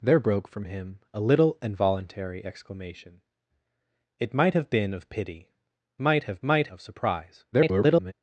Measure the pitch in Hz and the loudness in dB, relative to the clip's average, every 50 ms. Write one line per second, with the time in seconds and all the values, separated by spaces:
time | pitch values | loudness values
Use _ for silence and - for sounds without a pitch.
0 | 117 143 160 156 113 113 101 98 - - - 104 104 85 92 98 92 95 95 98 | 4 4 4 4 4 2 0 0 -2 -6 -12 -12 -10 -8 -10 -10 -10 -12 -14 -18
1 | _ _ - 107 107 117 143 151 160 160 151 _ - 110 101 95 101 95 95 95 | _ _ -8 -4 2 4 4 6 6 4 2 _ -6 -8 -2 2 2 2 2 0
2 | 95 92 - 101 95 92 90 92 90 95 - - - - 101 95 92 87 80 - | -6 -10 -10 -10 -8 -8 -8 -10 -10 -12 -12 -14 -16 -14 -14 -12 -12 -14 -14 -16
3 | - 87 87 90 _ _ _ _ _ _ _ _ _ _ _ _ _ _ _ _ | -20 -20 -20 _ _ _ _ _ _ _ _ _ _ _ _ _ _ _ _ _
4 | _ _ _ _ 120 110 - 131 160 185 - 175 147 _ - 110 104 98 98 90 | _ _ _ _ -8 -4 0 2 2 4 2 0 -2 _ 0 0 0 0 -4 -8
5 | - _ - 110 98 90 82 82 82 _ _ _ _ _ _ _ _ _ _ - | -10 _ -8 -8 -8 -8 -10 -16 -20 _ _ _ _ _ _ _ _ _ _ -4
6 | 131 147 156 151 - - 98 - - 139 151 151 147 - 92 90 - - - - | 0 0 0 0 -2 -4 -10 -6 -2 0 0 0 0 -2 -8 -18 -20 -20 -10 -4
7 | - 110 90 82 82 - _ - _ _ - 127 160 160 95 98 104 147 156 165 | -2 -2 -2 -4 -8 -14 _ -20 _ _ 2 2 4 4 4 4 4 4 4 4
8 | 185 185 - _ | 0 -2 -14 _